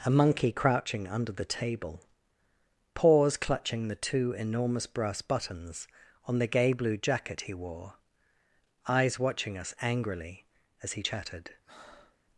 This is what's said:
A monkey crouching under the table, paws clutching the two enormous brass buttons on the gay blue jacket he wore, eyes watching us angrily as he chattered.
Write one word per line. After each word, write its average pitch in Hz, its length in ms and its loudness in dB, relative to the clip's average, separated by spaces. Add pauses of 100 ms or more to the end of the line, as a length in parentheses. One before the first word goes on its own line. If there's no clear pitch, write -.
A 127 60 2
monkey 143 420 4
crouching 117 560 0
under 110 240 -4
the 98 140 -6
table, 101 560 -6 (960)
paws 147 420 8
clutching 113 500 -2
the 104 80 -4
two 123 360 -2
enormous 113 560 -2
brass 104 340 -4
buttons 87 680 -6 (380)
on 123 140 0
the 120 80 2
gay 127 260 4
blue 117 240 0
jacket 117 440 -4
he - 120 -10
wore, 90 440 -10 (880)
eyes 127 320 2
watching 120 400 -2
us - 200 -10
angrily 104 680 -4 (340)
as - 120 -8
he 104 100 -8
chattered. 92 540 -8 (840)